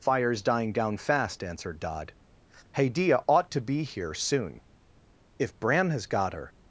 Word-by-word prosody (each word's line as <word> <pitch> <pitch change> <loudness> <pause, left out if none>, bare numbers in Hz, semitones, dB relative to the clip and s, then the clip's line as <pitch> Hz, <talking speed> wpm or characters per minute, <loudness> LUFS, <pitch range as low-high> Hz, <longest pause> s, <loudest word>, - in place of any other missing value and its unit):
"Fire's 120 -4 +2
dying 110 +1 +1
down 110 -2 0
fast," 130 - 0
answered 85 -4 -8
Dodd. - - -8 0.6
"Haidia 140 +7 +3
ought 180 - +5
to 145 - -1
be 140 +6 -2
here 140 -2 -7
soon." 140 -4 -1 0.8
"If - - -3
Bram 180 +2 +3
has 125 -11 -3
got 95 -2 0
her." - - -11
130 Hz, 150 wpm, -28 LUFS, 105-145 Hz, 0.8 s, ought